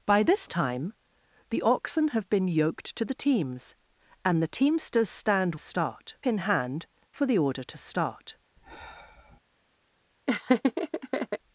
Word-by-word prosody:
By 205 +1 +6
this 375 - +3
time 145 - -2 0.6
the - - 0
oxen 310 -1 +2
have 225 -7 -2
been 195 -3 +3
yoked 160 -2 0
to 230 - -1
the 265 - -3
teams 170 - -1 0.5
and 175 -3 +4
the 165 - +1
teamsters 270 - +2
stand 190 -5 +1
start - - -3
in 225 -5 +2
hand 165 -7 0 0.2
for 285 - -1
the 250 -6 +3
order 135 -4 0
to - - -11
start. - - -3
190 Hz, 120 wpm, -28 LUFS, 160-235 Hz, 0.6 s, By